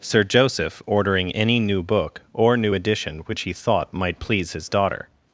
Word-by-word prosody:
Sir 110 -3 +4
Joseph 125 +6 +2
ordering 95 -3 +1
any 115 +4 +2
new 100 -4 0
book 85 - -2
or 115 +2 +4
new 105 -4 +1
edition 95 -4 -2
which - - -5
he - - -5
thought - - -1
might 90 -2 -3
please 95 -7 -2
his 80 -1 -9
daughter. 100 -2 -1
100 Hz, 180 wpm, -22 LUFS, 90-110 Hz, -, Sir